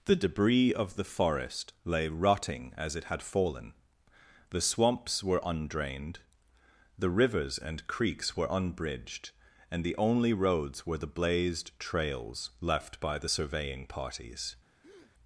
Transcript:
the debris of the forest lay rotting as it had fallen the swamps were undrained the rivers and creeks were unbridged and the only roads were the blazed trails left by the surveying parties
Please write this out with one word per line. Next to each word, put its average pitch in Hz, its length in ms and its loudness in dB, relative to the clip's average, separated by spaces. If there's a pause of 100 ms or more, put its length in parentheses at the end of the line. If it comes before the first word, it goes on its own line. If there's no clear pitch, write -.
the 101 100 8
debris 107 580 6
of 98 220 -2
the 98 80 -2
forest 76 680 0 (120)
lay 80 220 2
rotting 80 680 0
as 78 200 -4
it 80 80 -6
had 82 180 -4
fallen 71 540 -2 (760)
the 90 120 -2
swamps - 640 2
were 92 220 2
undrained 78 760 -4 (760)
the 95 140 2
rivers 92 480 2
and 80 260 -8
creeks - 500 -2
were 87 140 0
unbridged 82 800 -4 (400)
and 87 140 -4
the 85 140 -2
only 117 360 4
roads 90 540 0
were 80 100 -2
the 76 160 -6
blazed 87 640 0
trails 67 720 -4 (120)
left 82 380 -2
by 76 200 -2
the 69 100 -4
surveying 69 600 -4
parties 62 680 -10 (720)